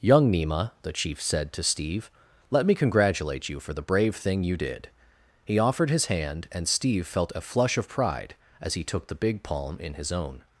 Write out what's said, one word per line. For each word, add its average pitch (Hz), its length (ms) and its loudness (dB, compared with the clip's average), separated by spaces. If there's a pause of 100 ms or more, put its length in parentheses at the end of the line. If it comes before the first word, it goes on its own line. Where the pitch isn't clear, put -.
"Young 131 280 8
nima," 82 400 0 (100)
the 78 100 -6
chief 78 300 -6
said 76 320 -2
to 87 100 -6
Steve, 80 460 -2 (400)
"let 139 160 2
me 202 80 6
congratulate 95 760 2
you 71 100 -6
for 76 140 -10
the 71 100 -6
brave 104 320 2
thing 95 280 0
you 87 140 0
did." 64 320 -6 (560)
He 107 140 0
offered 135 320 2
his 160 160 0
hand 78 440 -4
and 87 160 -4
Steve 101 380 0
felt - 300 -2
a 87 60 -6
flush - 360 0
of 117 100 -4
pride 73 480 -4 (240)
as - 140 -4
he 85 100 -4
took - 240 -4
the - 80 -8
big 110 280 -2
palm 71 360 -6
in 78 140 -8
his 87 180 -6
own. 80 320 -4 (160)